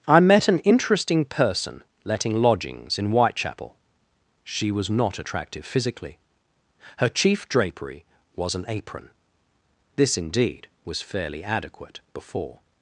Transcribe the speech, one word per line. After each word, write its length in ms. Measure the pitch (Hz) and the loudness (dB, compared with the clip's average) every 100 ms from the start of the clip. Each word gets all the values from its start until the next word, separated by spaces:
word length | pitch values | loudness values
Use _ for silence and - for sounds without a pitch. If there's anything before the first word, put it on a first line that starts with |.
| - | 8
I 120 | 160 | 8
met 280 | 180 202 - | 8 6 6
an 120 | 175 | 2
interesting 640 | - 247 - 202 - 165 | 4 4 4 -2 2 0
person 580 | 139 - 117 90 - 64 _ _ | 0 0 0 0 -8 -12 _ _
letting 380 | - 107 117 110 | -6 -4 -2 2
lodgings 560 | 120 104 71 62 60 - | 2 2 -4 -12 -10 -6
in 140 | 104 | 0
Whitechapel. 640 | 117 113 - - - 60 _ _ _ _ _ _ _ | 2 2 0 -8 -10 -16 _ _ _ _ _ _ _
She 280 | - - 107 | -12 -4 -2
was 180 | 101 95 | -2 -2
not 300 | 110 110 - | 0 0 -4
attractive 440 | 78 - 78 76 | -8 -8 -8 -14
physically. 540 | - 135 120 - 80 - _ _ _ _ _ _ - - | -4 -2 -2 -8 -16 -16 _ _ _ _ _ _ -20 -2
Her 120 | 120 | -2
chief 380 | - 196 202 - | 2 2 0 0
drapery 580 | - 92 - 67 69 _ _ _ | 0 0 -6 -12 -14 _ _ _
was 200 | - 87 | -8 -6
an 100 | 92 92 | -4 -6
apron. 400 | 110 - - - _ _ _ _ _ _ _ _ - | -10 -10 -16 -18 _ _ _ _ _ _ _ _ 0
This, 200 | 139 - | 2 2
indeed, 520 | 82 113 113 65 - _ | -2 0 0 -2 -20 _
was 180 | - 80 | -12 -10
fairly 400 | - 98 80 73 | -8 -6 -6 -8
adequate 580 | 101 107 73 - 71 - _ | -4 -4 -6 -16 -18 -18 _
before. 460 | 71 - - 73 - _ _ | -16 -10 -8 -8 -14 _ _